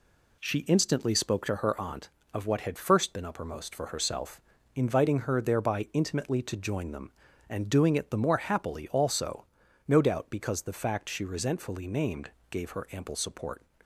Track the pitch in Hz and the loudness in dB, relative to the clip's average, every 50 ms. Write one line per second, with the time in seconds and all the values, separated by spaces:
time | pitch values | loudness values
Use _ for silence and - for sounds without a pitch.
0 | _ _ _ _ _ _ _ _ - - - 143 - - 170 196 - - 143 123 | _ _ _ _ _ _ _ _ -6 -2 -2 -2 4 4 4 4 6 4 2 2
1 | - 117 107 - - - 104 98 - - 104 98 - 107 104 - 98 87 71 69 | 4 2 2 2 2 2 2 2 2 -2 -2 2 2 0 0 0 -4 -6 -8 -10
2 | - - _ _ _ _ - 110 101 107 107 101 - - 87 - - - 190 190 | -12 -16 _ _ _ _ -8 -4 0 0 0 0 0 -6 -6 -6 4 6 6 6
3 | - - _ 95 87 87 82 - 82 82 - - - - - - 78 - - 80 | 6 0 _ -8 -8 -8 -10 -8 -8 -8 -8 -8 -10 -12 -8 -8 -8 -6 -4 -4
4 | - - - 65 65 - - - _ _ _ _ _ _ _ 135 127 117 123 131 | -2 -2 -2 -4 -6 -8 -12 -20 _ _ _ _ _ _ _ -2 0 4 6 4
5 | 147 151 147 135 - - 131 127 117 120 117 113 107 113 104 104 107 - - 147 | 6 6 4 2 2 0 0 2 2 2 2 4 2 2 0 0 -4 -2 0 0
6 | 160 - - 147 - - 131 127 120 - - 101 95 104 104 92 87 80 73 69 | 0 0 -2 -4 -2 0 -2 -2 -2 -4 -8 -6 -4 -4 -4 -2 -4 -6 -8 -8
7 | 67 - _ _ - - - _ - - 110 101 104 104 139 143 156 165 151 143 | -10 -14 _ _ -20 -20 -20 _ -12 -8 -6 -4 -2 4 4 6 6 6 4 2
8 | - _ - 107 113 156 165 - - - - - - 85 73 76 78 - - 131 | 0 _ -2 0 2 2 2 0 0 -2 -2 -2 -2 -4 -6 -6 -8 -2 2 2
9 | 147 139 - - - 80 - - - _ _ _ _ _ _ _ _ - 139 156 | 2 2 0 -2 -2 -4 -6 -10 -14 _ _ _ _ _ _ _ _ 6 6 6
10 | 147 127 95 78 - _ - 104 - - 101 - - - 95 - - 117 107 101 | 6 6 2 0 -4 _ -8 -4 -2 -2 -2 -2 -4 -8 -8 -4 -2 -2 -2 -2
11 | - - - - 101 92 92 82 98 127 165 180 - - 95 92 90 92 101 139 | -4 -6 -6 -6 -4 -4 -4 -2 0 -2 -2 -2 -4 -8 -6 -6 -6 -4 -2 0
12 | 156 117 80 71 71 - - _ _ _ - 92 87 - - 95 - - - 90 | 0 0 -2 -4 -8 -12 -16 _ _ _ -6 -4 -4 -4 -6 -10 -8 -8 -10 -10
13 | 85 - 73 - - 92 - - - 71 - - _ _ _ _ - | -8 -8 -6 -6 -6 -6 -6 -8 -8 -8 -8 -10 _ _ _ _ -20